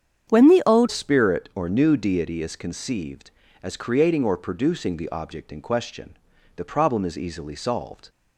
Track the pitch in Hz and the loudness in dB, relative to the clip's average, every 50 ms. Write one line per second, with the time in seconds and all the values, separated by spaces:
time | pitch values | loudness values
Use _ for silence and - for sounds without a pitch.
0 | _ _ _ _ _ _ 220 226 254 302 370 370 - - 220 233 240 226 - - | _ _ _ _ _ _ 6 8 10 10 8 8 6 4 4 4 4 2 -2 -8
1 | - - 143 135 117 98 87 - - - _ 98 87 85 95 123 147 160 151 120 | -2 2 2 4 4 4 2 -2 -4 -8 _ -6 -4 -2 0 2 2 2 2 2
2 | 101 101 92 87 80 78 82 82 78 82 - _ - 87 82 - - - 127 101 | 0 -2 0 0 -2 -4 -6 -8 -8 -8 -10 _ -10 -10 -10 -10 -8 -8 -8 -8
3 | 80 69 67 67 - - _ _ _ _ _ _ - 95 - - - - 117 135 | -8 -10 -14 -16 -20 -20 _ _ _ _ _ _ -14 -12 -12 -10 -6 -2 2 2
4 | 156 175 165 151 127 107 - 107 - - 90 87 123 156 180 - - 101 87 78 | 2 2 2 0 0 0 -2 -2 -4 -10 -6 -2 -2 -2 -2 -2 -6 -6 -6 -6
5 | 85 - - 82 80 - - 78 - - 73 76 - - 120 120 - - - - | -8 -8 -8 -10 -10 -10 -12 -16 -14 -14 -18 -16 -6 -4 -4 -4 -4 -8 -16 -18
6 | - - - _ _ _ _ _ _ _ _ - - - - 147 156 156 123 107 | -20 -20 -20 _ _ _ _ _ _ _ _ -14 -14 -6 -2 0 0 0 0 -2
7 | 95 87 78 71 80 87 78 85 76 76 73 - - 123 120 101 69 - - _ | -2 -4 -6 -8 -10 -10 -10 -10 -12 -12 -14 -8 -6 -6 -4 -4 -8 -12 -18 _
8 | - - _ _ _ _ _ | -20 -20 _ _ _ _ _